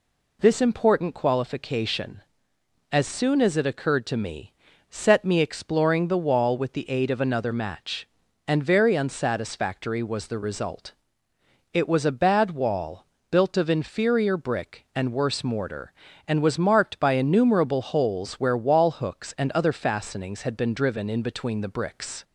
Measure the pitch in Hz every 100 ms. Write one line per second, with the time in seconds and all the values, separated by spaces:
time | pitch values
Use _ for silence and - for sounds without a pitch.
0 | _ _ _ _ 208 - 247 - 220 202
1 | 175 - 147 127 123 131 - 120 110 -
2 | 101 101 _ _ _ _ _ _ _ 147
3 | 139 - 254 277 220 156 139 - 160 139
4 | 113 120 95 76 - _ _ _ _ -
5 | - 214 185 175 151 - - 160 156 165
6 | 170 185 156 127 120 127 131 143 - 131
7 | 131 123 135 120 117 117 107 80 - -
8 | - _ _ _ - 151 143 190 226 170
9 | 139 - 131 113 110 - 101 92 117 117
10 | 113 110 - 113 104 101 101 - - _
11 | _ _ _ _ _ _ _ 175 151 160
12 | 147 127 185 202 214 151 123 95 80 90
13 | _ _ _ 175 190 190 160 160 143 -
14 | 226 240 208 185 127 107 85 - _ 139
15 | 127 120 143 135 131 110 90 73 - _
16 | - - - 151 156 147 185 220 180 -
17 | 143 131 135 196 247 202 139 135 - 156
18 | 120 95 98 - 131 123 113 160 165 -
19 | 104 - - - 139 160 160 - 127 107
20 | - 101 92 101 127 110 120 110 135 113
21 | 104 113 117 - 123 107 104 120 95 _
22 | - - -